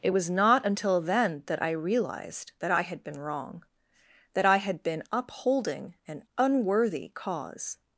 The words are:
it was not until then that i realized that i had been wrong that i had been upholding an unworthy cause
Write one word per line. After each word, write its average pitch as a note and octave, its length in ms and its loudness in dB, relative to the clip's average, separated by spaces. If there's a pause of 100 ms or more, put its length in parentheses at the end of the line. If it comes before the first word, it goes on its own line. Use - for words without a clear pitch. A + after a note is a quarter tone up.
it F#3+ 100 2
was F#3 200 2
not A3 360 4
until G3+ 360 2
then F3 460 0
that D#3+ 140 -2
i E3 100 0
realized E3 880 -4
that E3+ 100 -4
i F3 120 2
had E3+ 200 -8
been D3 160 -10
wrong D3 460 -8 (680)
that F#3+ 120 2
i G3 120 8
had G3 240 -4
been D#3+ 280 -2
upholding A3 880 -2 (100)
an - 180 -12 (120)
unworthy A3 760 2
cause - 640 -8 (180)